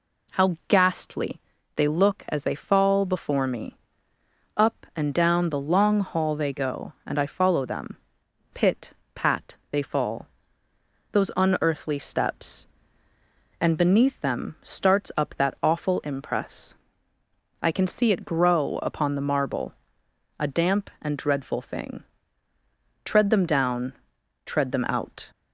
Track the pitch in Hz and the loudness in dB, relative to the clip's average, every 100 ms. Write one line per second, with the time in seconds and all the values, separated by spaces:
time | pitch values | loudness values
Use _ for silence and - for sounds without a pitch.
0 | _ _ _ - 190 170 _ 190 185 - | _ _ _ 0 0 0 _ 4 4 0
1 | - - - - _ _ _ - 147 160 | -10 -6 -6 -8 _ _ _ 0 0 4
2 | 202 196 - 151 143 135 - 196 196 196 | 2 2 -6 -4 -2 -6 0 2 4 2
3 | 190 180 - 139 131 120 107 _ _ _ | 0 -2 -2 0 0 -2 -8 _ _ _
4 | _ _ _ _ _ - 220 _ - - | _ _ _ _ _ 0 0 _ -12 -4
5 | 147 143 170 175 170 147 143 185 208 208 | 0 2 2 2 0 -2 0 2 4 2
6 | 196 170 156 151 143 135 131 - - - | 0 -2 -2 0 -2 -2 -4 -4 -10 -14
7 | - 147 147 - 185 165 131 85 62 - | -6 -4 -4 0 2 2 -2 -6 -8 -14
8 | _ _ _ _ _ - 202 - - - | _ _ _ _ _ 0 0 0 -14 -20
9 | _ - 151 - - - _ 147 143 147 | _ -2 0 0 -6 -20 _ -4 -2 -2
10 | 113 113 - _ _ _ _ _ _ _ | -2 -6 -12 _ _ _ _ _ _ _
11 | _ 208 196 - 190 190 165 156 - 143 | _ 0 0 2 2 2 0 -2 -4 -6
12 | - - 123 - - - - _ _ _ | -4 -2 -2 -4 -14 -16 -18 _ _ _
13 | _ _ _ _ _ _ 170 160 175 202 | _ _ _ _ _ _ 0 2 4 4
14 | 262 - 139 123 - - - - 196 196 | 2 0 -4 -2 -6 -12 -14 -2 2 2
15 | - - 151 - 139 - 156 165 - 180 | 0 -4 -4 -2 -2 0 -2 0 0 -2
16 | 151 135 - 110 - - - - _ _ | -2 -8 -4 -6 -6 -14 -16 -20 _ _
17 | _ _ _ _ _ _ 165 - 185 - | _ _ _ _ _ _ -2 0 -2 0
18 | 233 185 - 165 175 170 139 - - - | 0 0 -2 2 4 2 0 -2 -4 -2
19 | 147 143 143 143 139 90 64 _ _ _ | -2 0 0 0 -2 -4 -6 _ _ _
20 | _ _ _ _ 143 151 175 202 - - | _ _ _ _ -2 0 2 0 -2 -8
21 | 151 147 143 139 - 120 - - - - | -6 -2 0 -2 -2 -6 -6 -8 -8 -12
22 | - _ _ _ _ _ _ _ _ _ | -16 _ _ _ _ _ _ _ _ _
23 | - 214 202 202 175 143 131 123 127 - | 0 2 4 2 2 2 0 -2 -6 -10
24 | _ _ _ _ - - 131 131 120 123 | _ _ _ _ -4 -2 -2 -2 -2 -2
25 | - - - _ _ | -4 -12 -18 _ _